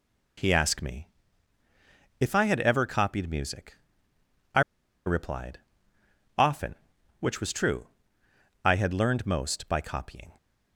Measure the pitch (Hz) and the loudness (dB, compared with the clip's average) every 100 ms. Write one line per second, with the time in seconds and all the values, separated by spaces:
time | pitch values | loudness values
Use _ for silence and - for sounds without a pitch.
0 | _ _ _ - 98 85 78 - 71 64 | _ _ _ -2 2 4 2 -2 -8 -10
1 | - _ _ _ _ _ _ _ _ _ | -16 _ _ _ _ _ _ _ _ _
2 | _ _ - 196 214 170 113 123 123 - | _ _ 0 2 2 4 4 4 0 0
3 | 101 101 85 78 69 - - _ _ _ | 0 0 -4 -4 -4 -10 -18 _ _ _
4 | _ _ _ _ _ 135 143 _ _ _ | _ _ _ _ _ 0 0 _ _ _
5 | 92 85 - 65 62 76 _ _ _ _ | -2 -2 -2 -10 -10 -16 _ _ _ _
6 | _ _ _ - 143 143 - - _ _ | _ _ _ 0 2 0 -8 -10 _ _
7 | _ _ 123 - 104 - 156 64 - _ | _ _ -6 -4 -8 -2 -2 -2 -8 _
8 | _ _ _ _ _ _ 95 92 95 92 | _ _ _ _ _ _ 2 2 2 2
9 | 113 123 98 80 67 - - 78 - 69 | 0 0 -2 -2 -2 -8 -2 -4 -2 -8
10 | - 62 - _ _ _ _ | -10 -18 -20 _ _ _ _